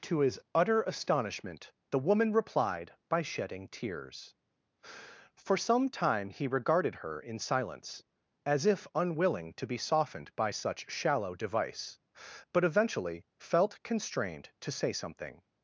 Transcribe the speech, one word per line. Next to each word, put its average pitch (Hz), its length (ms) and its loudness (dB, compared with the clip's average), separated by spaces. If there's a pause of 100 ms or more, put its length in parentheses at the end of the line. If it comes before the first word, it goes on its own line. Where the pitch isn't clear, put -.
To 160 200 0
his 131 200 4 (140)
utter 220 260 4
astonishment 107 920 -2 (180)
the 139 80 2
woman 208 340 4
replied 110 640 0 (120)
by 170 140 2
shedding 95 460 -6
tears. 76 680 -8 (1000)
For - 200 0
some 247 340 2
time 107 420 0
he 139 160 -4
regarded 135 580 2
her 78 140 -6
in 113 180 -8
silence, 107 640 -4 (420)
as 143 220 2
if 202 300 4
unwilling 156 580 2
to - 140 -8
be 120 100 -4
softened 135 580 0
by 110 140 2
such - 420 -4
shallow 110 460 0
device, 101 600 -2 (560)
but 175 100 6
eventually 147 640 0 (120)
felt 185 460 2
constrained 98 680 -4 (100)
to 151 100 -6
say 135 220 -2
something. 78 480 -8 (220)